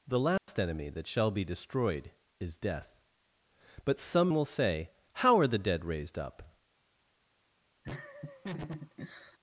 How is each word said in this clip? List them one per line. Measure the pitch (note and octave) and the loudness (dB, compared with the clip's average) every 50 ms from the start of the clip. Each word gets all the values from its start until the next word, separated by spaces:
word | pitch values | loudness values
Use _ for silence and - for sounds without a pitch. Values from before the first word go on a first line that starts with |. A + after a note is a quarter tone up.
| _ | _
The | - B2+ B2 | 0 0 2
last | C3 D#3+ F#3 G3 _ - - - | 4 2 2 0 _ -2 -2 0
enemy | F#2+ E2+ D#2+ D#2 D2 D2 | 0 0 0 -2 -4 -6
that | - D#2+ D#2+ | -6 -8 -8
shall | - - A#2+ A2 A2 | -2 0 2 2 2
be | G2 G2+ F#2+ | 2 0 -2
destroyed | E2 F2 - - _ - C3 A#2+ G#2 E2 C#2+ C2+ - _ _ _ _ _ _ | -2 -4 -8 -8 _ -2 0 2 2 0 -2 -6 -10 _ _ _ _ _ _
is | F#2+ E2+ D#2+ | -8 -8 -8
death. | _ - G2+ E2 C#2 - - _ _ _ _ _ _ _ _ _ _ _ _ _ _ - - - - - | _ -4 -2 -2 -4 -6 -12 _ _ _ _ _ _ _ _ _ _ _ _ _ _ -20 -20 -20 -6 -2
But | C3+ C#3 - | -2 -2 -2
some | - - - F3 F3+ F#3 | -2 2 4 4 4 6
will | D#3 D#3 D3 | 4 2 2
say, | - - - C3 G2 E2 D#2 E2+ - _ _ _ _ _ | 0 0 2 2 2 2 0 -2 -8 _ _ _ _ _
How | - - B3+ A#3+ G3+ | 2 6 6 8 8
are | D#3 B2+ | 6 4
the | A2+ G#2 | 4 2
dead | F#2+ G#2 F2 D#2+ D#2 | 2 0 0 0 0
raised | E2 D#2+ D2+ D2 - - E2+ | -4 -4 -4 -4 -6 -6 -6
up? | D2 B1+ - - - - _ _ _ _ _ _ _ _ _ _ _ _ _ _ _ _ _ _ _ _ _ _ _ _ _ _ _ - - - D5+ - - - - - - - - G3 E3+ D3+ D#3 - D#3+ D#3 D3+ - _ - - - - - - - - _ | -8 -8 -10 -14 -20 -20 _ _ _ _ _ _ _ _ _ _ _ _ _ _ _ _ _ _ _ _ _ _ _ _ _ _ _ -10 -10 -10 -12 -16 -16 -14 -16 -16 -16 -12 -10 -8 -8 -8 -8 -8 -8 -10 -10 -14 _ -14 -14 -14 -14 -20 -20 -20 -20 _